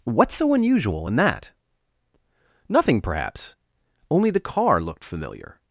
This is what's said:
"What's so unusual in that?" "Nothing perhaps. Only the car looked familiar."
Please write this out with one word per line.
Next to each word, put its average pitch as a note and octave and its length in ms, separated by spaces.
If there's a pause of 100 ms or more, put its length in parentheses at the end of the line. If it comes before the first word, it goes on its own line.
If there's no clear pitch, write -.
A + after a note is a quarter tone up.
"What's B2+ 320
so D4 200
unusual D3 560
in G2+ 80
that?" - 360 (1160)
"Nothing G3 320
perhaps. D2+ 540 (540)
Only G3+ 220
the F#3 80
car F#3 420
looked E2 220
familiar." B1+ 560 (120)